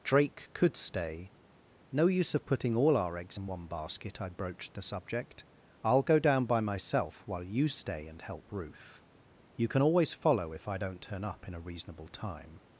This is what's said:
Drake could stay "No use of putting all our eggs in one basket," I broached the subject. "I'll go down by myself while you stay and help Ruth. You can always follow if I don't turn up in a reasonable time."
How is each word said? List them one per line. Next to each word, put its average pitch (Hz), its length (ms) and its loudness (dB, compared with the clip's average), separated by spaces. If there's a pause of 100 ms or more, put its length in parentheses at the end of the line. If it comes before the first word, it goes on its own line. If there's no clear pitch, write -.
Drake - 500 2
could - 220 4
stay 85 560 -6 (600)
"No 147 160 4
use 185 260 2
of 151 120 0
putting 123 300 2
all 135 220 6
our 87 200 0
eggs 90 200 -10
in 98 140 -6
one 90 200 -6
basket," 82 540 -8
I 98 80 -6
broached 90 460 -8
the 98 80 -8
subject. - 640 -8 (360)
"I'll 127 200 6
go 156 180 4
down 135 240 4
by 117 160 4
myself 101 640 -2
while 90 180 -4
you 113 240 0
stay 80 380 -4
and 80 140 -14
help - 320 -10
Ruth. 85 500 -10 (520)
You 117 140 0
can 135 120 2
always 160 320 4
follow 95 400 2
if 80 160 -8
I 98 80 -2
don't 95 260 -4
turn 98 220 -6
up - 240 -6
in 90 60 -8
a 85 120 -10
reasonable 82 420 -10
time." 80 540 -10 (180)